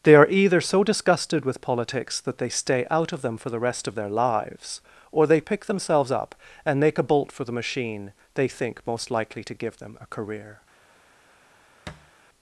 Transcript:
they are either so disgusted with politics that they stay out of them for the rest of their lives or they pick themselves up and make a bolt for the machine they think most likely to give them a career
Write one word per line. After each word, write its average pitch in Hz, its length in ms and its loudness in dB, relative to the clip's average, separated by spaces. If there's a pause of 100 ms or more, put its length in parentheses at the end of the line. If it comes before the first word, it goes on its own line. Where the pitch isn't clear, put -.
they 151 120 10
are 147 120 10
either 190 340 4
so 190 220 2
disgusted 175 600 0
with 131 160 -4
politics 120 600 -4
that - 180 -8
they 123 100 -4
stay 127 400 -2
out 160 240 -2
of 147 80 -10
them 117 160 -4
for 120 140 -8
the 117 80 -6
rest 120 280 -4
of 107 60 -6
their 104 160 -6
lives 113 720 -2 (300)
or 156 160 4
they 156 140 6
pick - 260 -6
themselves 160 440 0
up 113 240 -4 (300)
and 143 160 0
make 151 180 4
a 170 60 0
bolt 143 260 2
for - 140 -10
the 120 80 -8
machine 113 600 -6 (220)
they 135 140 2
think - 380 -6
most 117 240 -6
likely 113 340 -4
to 104 100 -12
give 107 240 -10
them 104 220 -18
a 113 60 -16
career 107 540 -12 (1800)